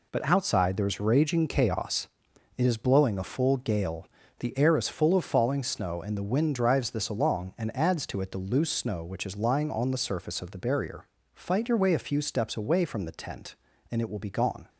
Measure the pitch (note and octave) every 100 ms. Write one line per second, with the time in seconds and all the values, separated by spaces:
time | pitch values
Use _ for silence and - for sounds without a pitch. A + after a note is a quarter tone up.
0 | _ - - F#3 - G2 F2+ G2 G2+ -
1 | G#2+ B2+ D3+ E3 D#3+ - A2+ - - -
2 | - _ _ _ _ - B2 A2+ B2+ C3+
3 | C3+ G2 F#2 - C3 C3+ B2+ G#2+ F2+ E2
4 | - _ - _ A#2+ C3+ D3+ D3 - -
5 | D#3 F#3 - C3 A#2+ C#3+ B2+ - F#2 E2+
6 | F#2+ G2+ G2+ C3 D#3+ B2 A#2+ C3+ A#2+ A2+
7 | - G#2+ D3+ F#2 F#2 - A2 B2+ E3 F3
8 | - G2 F#2+ G2 F#2+ B2+ E3 - A#2 F2
9 | E2+ F#2 F#2+ G2 A2+ C#3 D3+ - B2+ B2+
10 | - F#2 - - F2 F#2 A#2+ C3+ E2 -
11 | - _ _ - - F#3+ A#3 A3+ F#3+ E3
12 | - D3 D3 - A2 - G#2+ F3+ E3+ A2
13 | E2 - - C2 - - _ _ _ A#2
14 | A2+ G2+ G2+ A2 A#2+ - -